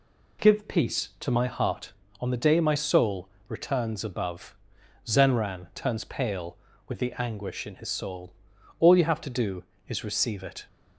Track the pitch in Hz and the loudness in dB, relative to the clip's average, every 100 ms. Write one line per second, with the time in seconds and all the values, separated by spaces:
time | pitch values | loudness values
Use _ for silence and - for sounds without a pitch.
0 | _ _ _ - 214 208 - 185 117 - | _ _ _ 6 6 6 0 0 0 -2
1 | - _ - 120 123 - 104 90 - - | -8 _ -2 0 0 0 0 0 -10 -20
2 | _ - 127 123 151 165 156 147 - 165 | _ -6 -4 2 4 4 2 0 2 2
3 | 113 98 - _ - 113 - 135 117 107 | 2 -2 -8 _ -10 -10 -4 -2 -2 -4
4 | 107 92 90 85 - - - - - - | -6 -4 -6 -6 -16 -20 -20 -20 -20 -16
5 | - 113 135 123 101 90 85 - 131 110 | 0 4 4 4 0 -4 -12 -6 -4 -4
6 | - - 120 95 87 - _ _ - 123 | -6 -4 -4 -2 -6 -12 _ _ -10 -4
7 | 123 - 120 107 98 - 117 95 107 - | -4 -2 -4 -4 -6 -8 -10 -10 -8 -6
8 | 104 92 90 - - _ - - 165 180 | -6 -8 -12 -18 -20 _ -20 4 6 6
9 | 156 156 139 123 107 92 - _ - 113 | 4 -2 -4 -2 -2 -4 -12 _ -8 -6
10 | 107 - 120 101 92 - - _ _ | -4 -4 -4 -4 -10 -12 -18 _ _